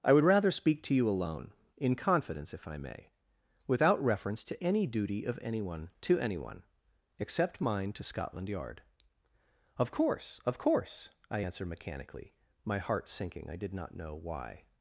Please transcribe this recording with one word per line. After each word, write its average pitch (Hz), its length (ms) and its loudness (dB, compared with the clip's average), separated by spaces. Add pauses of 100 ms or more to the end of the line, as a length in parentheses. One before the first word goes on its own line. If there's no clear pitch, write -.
I 131 100 8
would 147 100 10
rather 196 260 6
speak 156 340 2
to 139 120 2
you 123 120 6
alone, 90 460 0 (240)
in 127 180 2
confidence 87 580 0
if - 140 -12
I 78 100 -6
may, 67 340 -10 (560)
without 147 360 4
reference 104 420 0
to - 180 -8
any 190 240 2
duty 104 380 -2
of 120 160 -4
anyone 92 500 -4 (100)
to 180 180 4
anyone, 76 440 -4 (560)
except - 420 -2
mine 104 320 0
to - 100 -10
Scotland - 460 -6
Yard." 73 320 -6 (960)
"Of 123 140 0
course! - 540 -2
of - 120 0
course!" - 520 0 (200)
I 104 120 -2
answer 95 280 -4
mechanically, - 720 -10 (280)
my 104 140 0
heart 98 320 -2
sinking, - 400 -6
I 87 60 -6
did 95 180 -6
not 92 220 -8
know 80 180 -8
why. 76 540 -10 (140)